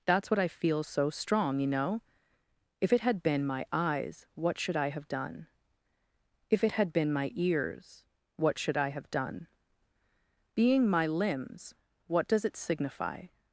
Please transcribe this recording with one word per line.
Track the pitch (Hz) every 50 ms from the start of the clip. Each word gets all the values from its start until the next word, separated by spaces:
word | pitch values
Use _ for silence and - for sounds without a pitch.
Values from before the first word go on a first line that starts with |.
| _
That's | - 175 196 - -
what | 220 202
I | 185
feel | 170 - - - 165 156 151 151
so | - - 147 143 151
strong, | - - - - 214 220 190 139 135 139
you | 139
know! | 139 139 135 135 170 214 226 _ _ _ _ _ _ _ _ _ _ _ _ _ _ _ _
If | - 185 240
it | 240
had | 220 247 233 180
been | _ 156 147 139 143
my | 139 135 131 - _
eyes, | - 156 175 165 147 139 - - 160 - - _ _
what | - 160 175 160 -
should | - - 165
I | 156 143 143
have | 143 151 143 _
done? | 143 135 135 - - - 165 _ _ _ _ _ _ _ _ _ _ _ _ _ _ _ _ _ _ _ _ _
If | 220 196
it | - 214
had | - - 202 170
been | - 165 156 151
my | 147 143 139 131 -
ears, | 170 175 180 170 147 110 82 - - - - - - _ _ _ _ _ _ _
what | - 156 156 - -
should | - - 143
I | 147 139 139
have | 139 147 127 _
done? | - 143 131 143 - - 170 _ _ _ _ _ _ _ _ _ _ _ _ _ _ _ _ _ _ _ _ _ _
Being | - 226 247 262 269 254 208
my | 185 165 160
limbs, | 156 156 165 208 208 147 131 127 - - - - - - _ _ _ _ _ _
what | - 165 175 - -
does | 220 214 208
it | 214 -
signify? | - - - 165 151 143 143 - - 87 85 - - 180 - _ _ _ _